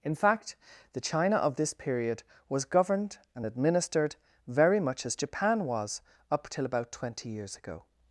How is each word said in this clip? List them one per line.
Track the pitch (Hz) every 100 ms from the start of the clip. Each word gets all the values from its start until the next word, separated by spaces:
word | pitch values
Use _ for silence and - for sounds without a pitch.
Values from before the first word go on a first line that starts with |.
In | 147
fact, | 156 208 220 - - - - _
the | 127
China | - 160 185 214
of | 147 131
this | 156
period | - 151 123 117 113 _ - _
was | 135
governed | 131 180 185 196 202 - _
and | 123
administered | 110 123 147 175 - 160 151 - _ _ -
very | 123 165 208
much | 143 127
as | 123
Japan | - 143 - 202 226
was | 156 117 104 - _ _ _
up | 147 -
till | -
about | 131 123 117
twenty | - 120 113 117
years | 107 98 -
ago. | - 82 - _ _